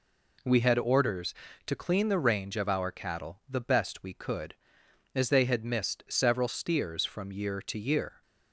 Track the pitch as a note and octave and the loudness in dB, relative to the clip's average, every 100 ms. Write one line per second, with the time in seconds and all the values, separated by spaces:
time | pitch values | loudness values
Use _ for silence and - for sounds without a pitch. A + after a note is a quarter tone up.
0 | _ _ _ _ B2+ B2 B2 A#2+ A2+ C3+ | _ _ _ _ 4 4 6 2 4 4
1 | B2+ F#2 F2 - - - - C#3 - F#3 | 4 -2 -8 -12 -20 -16 -6 -6 0 2
2 | G#3+ F#3+ C3 G#2 G2 G#2+ G2 F#2+ F#2 - | 2 2 2 2 -2 -2 0 0 -2 -4
3 | F#2+ E2 D2+ F#2 - C3 A#2 B2+ F#2+ - | -6 -6 -8 -12 -6 -6 2 2 2 -8
4 | F#2+ - - G2 D2+ - _ _ _ _ | -12 -8 -6 -4 -6 -12 _ _ _ _
5 | _ C3 B2+ C#3 B2+ A#2+ A2+ A#2+ - - | _ -2 4 4 4 0 0 -4 -4 -8
6 | - - B2+ A#2+ B2 - - D#3+ F2+ E2 | -6 0 2 2 -2 -2 -2 0 0 -4
7 | - - G2 G2 G2+ G2 - A2 A2+ D3+ | -6 -6 -8 -4 -4 -4 -6 -6 -2 -2
8 | E2 - _ _ _ | -2 -10 _ _ _